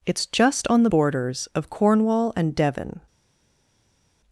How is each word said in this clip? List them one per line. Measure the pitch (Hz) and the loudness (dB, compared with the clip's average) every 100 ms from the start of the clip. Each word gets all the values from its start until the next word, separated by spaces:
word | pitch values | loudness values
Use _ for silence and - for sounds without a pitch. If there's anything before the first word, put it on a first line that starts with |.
It's | - 180 | -4 -6
just | - - 247 - - | -4 2 2 2 0
on | 233 | 2
the | |
borders | 233 160 147 135 123 127 - | 4 2 2 -2 -6 -8 -6
of | 165 - | -6 -6
Cornwall | - 208 214 220 226 233 | 0 2 2 2 0 -2
and | - 160 | -2 -2
Devon." | 151 147 139 - - _ _ _ _ _ _ _ _ _ _ _ _ _ | 0 0 -2 -10 -14 _ _ _ _ _ _ _ _ _ _ _ _ _